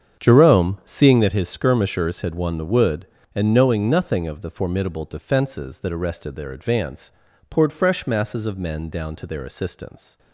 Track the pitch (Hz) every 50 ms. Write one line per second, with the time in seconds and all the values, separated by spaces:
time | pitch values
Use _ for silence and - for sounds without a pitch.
0 | _ _ _ _ - 120 117 135 160 165 120 92 85 90 98 - _ - - -
1 | 147 139 131 120 107 95 98 104 90 - - - - 127 127 120 101 92 - 95
2 | 85 82 90 - - 87 80 85 87 85 85 80 80 80 107 123 117 87 76 85
3 | 90 _ _ _ _ _ _ 101 104 107 110 120 131 131 117 104 104 110 143 180
4 | 175 - 123 92 82 80 76 78 104 80 _ - 101 87 90 95 95 92 80 82
5 | 78 _ - - _ - 139 131 139 135 - - 69 65 67 - - 92 85 85
6 | 90 85 82 - - 76 69 64 73 67 65 69 - 113 117 113 90 69 65 -
7 | - - _ _ _ _ _ _ _ _ - 160 156 151 - - 185 185 180 -
8 | - 139 117 107 107 - - 117 107 110 98 95 90 82 78 78 80 80 80 85
9 | 80 78 78 - - 76 80 73 65 69 - - 101 90 - - - - - -
10 | - - _ _ _ _